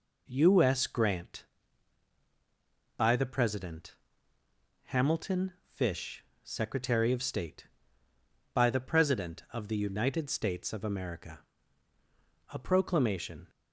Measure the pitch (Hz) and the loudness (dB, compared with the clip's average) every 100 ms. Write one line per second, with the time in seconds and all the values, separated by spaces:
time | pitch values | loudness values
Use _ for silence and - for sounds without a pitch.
0 | _ _ - 127 165 196 131 131 - - | _ _ -8 4 6 8 6 2 -2 0
1 | 107 92 87 - - _ _ _ _ _ | 2 0 -6 -18 -20 _ _ _ _ _
2 | _ _ _ _ _ _ _ _ _ - | _ _ _ _ _ _ _ _ _ 0
3 | 113 120 131 - 113 101 90 80 - _ | 2 2 0 0 0 0 -6 -10 -14 _
4 | _ _ _ _ _ _ _ _ - 127 | _ _ _ _ _ _ _ _ -4 0
5 | 135 160 - 185 185 _ _ - 117 85 | 2 0 -2 -2 -2 _ _ -2 -2 -2
6 | - - _ _ - - 110 131 127 117 | -8 -14 _ _ -12 -6 -4 -4 0 2
7 | 117 123 - 107 82 - - _ _ _ | 2 0 -2 -4 -6 -10 -20 _ _ _
8 | _ _ _ _ _ 127 123 135 131 160 | _ _ _ _ _ 2 2 2 0 2
9 | 151 113 85 82 - 117 104 110 101 98 | 4 2 -2 -10 -8 -8 -4 -2 -2 0
10 | 123 131 147 - 104 90 - 104 104 101 | 0 -2 -6 -4 -2 -4 -6 -6 -4 -4
11 | 90 85 85 80 _ _ _ _ _ _ | -4 -8 -12 -16 _ _ _ _ _ _
12 | _ _ _ _ _ 131 - 185 185 170 | _ _ _ _ _ -10 0 0 2 2
13 | 120 95 - 80 90 _ _ | 2 0 -6 -12 -16 _ _